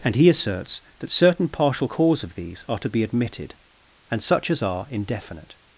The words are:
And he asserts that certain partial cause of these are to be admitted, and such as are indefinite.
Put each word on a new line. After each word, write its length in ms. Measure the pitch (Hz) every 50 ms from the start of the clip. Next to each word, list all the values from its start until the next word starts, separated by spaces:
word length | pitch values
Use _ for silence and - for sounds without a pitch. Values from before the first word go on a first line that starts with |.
| -
And 120 | 123 98
he 140 | 120 160 175
asserts 520 | 165 - - 113 92 92 - - - - _ - _ _
that 120 | - -
certain 360 | - - 170 180 170 - 180
partial 400 | 147 - - 151 143 127 - 135
cause 380 | 123 - - 160 165 160 -
of 120 | - 85 -
these 300 | - 87 85 87 - - -
are 100 | 117 -
to 100 | - 120
be 140 | 107 117
admitted, 520 | 110 104 - 120 104 - - - 76 - - _ _ _ _ _ _ _ _ _ _ _
and 120 | 117 107
such 280 | - - 180 - - -
as 120 | 165 -
are 240 | 113 98 92 92 101 -
indefinite. 680 | 131 104 101 - 120 101 - - 90 78 - _ - _ _ _ _